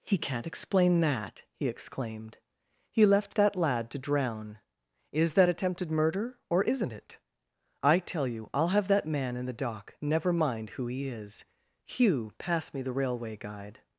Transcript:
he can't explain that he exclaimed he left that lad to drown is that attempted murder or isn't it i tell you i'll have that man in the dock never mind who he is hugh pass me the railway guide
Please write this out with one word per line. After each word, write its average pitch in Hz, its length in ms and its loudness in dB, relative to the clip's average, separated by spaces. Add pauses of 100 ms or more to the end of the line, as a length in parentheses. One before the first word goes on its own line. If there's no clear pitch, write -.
he - 140 2
can't 127 300 -4
explain 180 540 2
that 127 420 -2 (100)
he - 140 -2
exclaimed 110 720 -6 (540)
he 220 140 6
left 196 300 2
that 208 200 4
lad 127 360 0
to 139 80 -4
drown 120 580 -2 (540)
is 156 240 0
that 180 140 8
attempted 180 440 -2
murder 160 460 0 (100)
or 175 160 2
isn't 247 280 0
it - 260 -14 (680)
i 151 140 6
tell 165 280 -2
you 113 280 -6
i'll 160 140 2
have 190 200 2
that 202 180 2
man 135 300 -2
in 127 100 -4
the 127 80 -4
dock 117 460 -6
never 156 320 0
mind 123 380 0
who 123 160 -4
he 131 220 -4
is 110 360 -10 (400)
hugh 135 540 2
pass - 360 -4
me 135 80 -4
the 127 100 -4
railway 120 440 -2
guide 104 440 -10 (180)